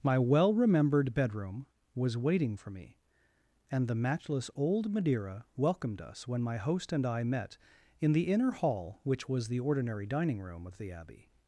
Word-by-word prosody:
My 130 -2 +4
well 145 +10 +6
remembered 150 - +4
bedroom 110 -1 -3 0.3
was 125 -2 -1
waiting 140 - +1
for 100 - -14
me; 95 -3 -16 0.7
and 130 -2 -1
the 120 - -1
matchless 135 +1 -2
old 205 +10 0
Madeira 120 - -1
welcomed 135 - -1
us 85 - -13
when 125 -1 -3
my 115 -1 -2
host 165 - -3
and 140 -5 +1
I 120 -1 -2
met 125 -2 -3 0.4
in 155 -1 +3
the 170 +4 +2
inner 250 +4 +3
hall, 105 - -3
which 135 -1 -2
was 125 -4 -2
the 125 0 -2
ordinary 125 -7 -2
dining 145 -4 -1
room 90 -2 -12
of 90 +1 -16
the 100 -4 -10
Abbey. 80 -2 -18
130 Hz, 180 wpm, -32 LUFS, 110-150 Hz, 0.7 s, well